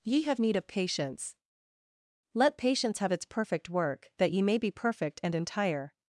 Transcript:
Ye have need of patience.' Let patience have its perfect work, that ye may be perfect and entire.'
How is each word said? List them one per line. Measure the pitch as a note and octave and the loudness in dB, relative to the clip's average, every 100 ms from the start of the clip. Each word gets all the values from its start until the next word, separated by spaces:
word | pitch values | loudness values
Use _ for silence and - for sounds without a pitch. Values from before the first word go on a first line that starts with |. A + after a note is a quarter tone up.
Ye | A3 C#4 | 2 0
have | D4 B3 | 2 2
need | A3+ G3+ | 2 2
of | - | -2
patience.' | G3+ F3+ - C#3 - - - _ _ _ _ _ _ _ _ _ | -4 -2 -2 -4 -6 -14 -14 _ _ _ _ _ _ _ _ _
Let | A3+ C#4+ - | 2 2 4
patience | B3 C4 A#3 G#3 | 0 2 0 0
have | G3 | 0
its | F3+ - | 0 -2
perfect | - A3 E3 - | -6 -2 -4 -2
work, | F3 D#3+ C3 - - | -2 0 -2 -12 -2
that | F#3 | 0
ye | F#3+ | 2
may | G3 A3 | 2 2
be | A3 | -2
perfect | - A#3 A3+ D3+ - | -2 -4 -2 -4 -4
and | F3 | -4
entire.' | E3 E3+ - G3+ D3 C#3 _ | -2 -4 -2 -2 -2 -6 _